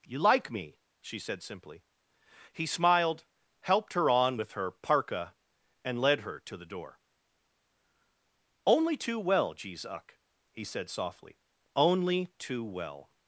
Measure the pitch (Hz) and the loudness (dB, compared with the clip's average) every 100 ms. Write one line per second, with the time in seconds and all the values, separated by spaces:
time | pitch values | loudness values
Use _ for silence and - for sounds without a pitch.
0 | - 131 202 262 - 110 78 _ _ _ | -8 2 4 4 0 -8 -8 _ _ _
1 | - 107 - 95 - 98 78 80 _ _ | -12 -10 -8 -8 -8 -14 -14 -18 _ _
2 | _ _ _ - - - 160 - 175 175 | _ _ _ -20 -18 -8 -6 2 4 4
3 | 170 156 _ _ _ _ - 202 214 180 | 2 -2 _ _ _ _ 2 2 2 0
4 | 151 123 127 120 104 107 92 - - 147 | 4 6 4 0 -6 -6 -6 -6 2 2
5 | - 98 82 _ _ _ _ _ 131 120 | 2 -6 -6 _ _ _ _ _ -6 0
6 | 135 143 104 73 - 92 85 92 71 _ | 2 2 -2 -12 -14 -14 -10 -10 -12 _
7 | _ _ _ _ _ _ _ _ _ _ | _ _ _ _ _ _ _ _ _ _
8 | _ _ _ _ _ _ - 285 320 302 | _ _ _ _ _ _ 4 4 4 -2
9 | - 233 185 190 98 78 101 85 - 92 | -4 -4 2 2 2 -4 -12 -12 -10 -12
10 | _ _ _ _ _ - 101 113 90 - | _ _ _ _ _ -14 -8 -8 -8 -6
11 | 90 - - - _ _ _ - 160 185 | -6 -8 -20 -20 _ _ _ 2 4 4
12 | 180 180 180 _ - 123 113 92 80 71 | 0 -2 -4 _ -8 -6 -6 -8 -8 -12
13 | 69 _ | -20 _